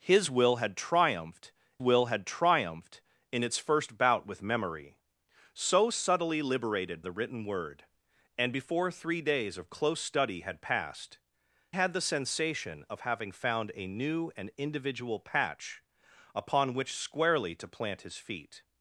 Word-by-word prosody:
His 185 Hz, -4 st, +6 dB
will 125 Hz, -1 st, +6 dB
had 110 Hz, -5 st, -2 dB
triumphed 145 Hz, -, +2 dB, 0.3 s
will 125 Hz, -1 st, +6 dB
had 110 Hz, -5 st, -2 dB
triumphed 145 Hz, -, +2 dB, 0.3 s
in 120 Hz, -, 0 dB
its 120 Hz, 0 st, +1 dB
first 150 Hz, -8 st, 0 dB
bout 125 Hz, -2 st, +5 dB
with -, -, -11 dB
memory, 95 Hz, -9 st, -4 dB, 0.5 s
so 225 Hz, -, +4 dB
subtly 170 Hz, -8 st, +2 dB
liberated 110 Hz, -10 st, -1 dB
the 90 Hz, 0 st, -7 dB
written 115 Hz, +5 st, -5 dB
word, 100 Hz, -1 st, -6 dB, 0.5 s
and 125 Hz, +1 st, +2 dB
before 170 Hz, +7 st, 0 dB
three 170 Hz, -1 st, -3 dB
days 135 Hz, -, 0 dB
of 90 Hz, -, -12 dB
close 150 Hz, +1 st, 0 dB
study 120 Hz, -11 st, 0 dB
had -, -, -9 dB
passed -, -, -3 dB, 0.5 s
had 185 Hz, 0 st, +2 dB
the 185 Hz, -, -1 dB
sensation 145 Hz, -, -1 dB
of -, -, -10 dB
having 105 Hz, -3 st, -3 dB
found 115 Hz, +3 st, -2 dB
a 100 Hz, -, -8 dB
new 150 Hz, -, -3 dB
and 100 Hz, +1 st, -8 dB
individual 140 Hz, -6 st, -4 dB
patch -, -, -2 dB, 0.5 s
upon 140 Hz, -2 st, +1 dB
which 135 Hz, +2 st, -3 dB
squarely 155 Hz, -, +1 dB
to -, -, -13 dB
plant -, -, -6 dB
his -, -, -12 dB
feet. -, -, -11 dB
125 Hz, 145 wpm, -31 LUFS, 105-160 Hz, 0.5 s, His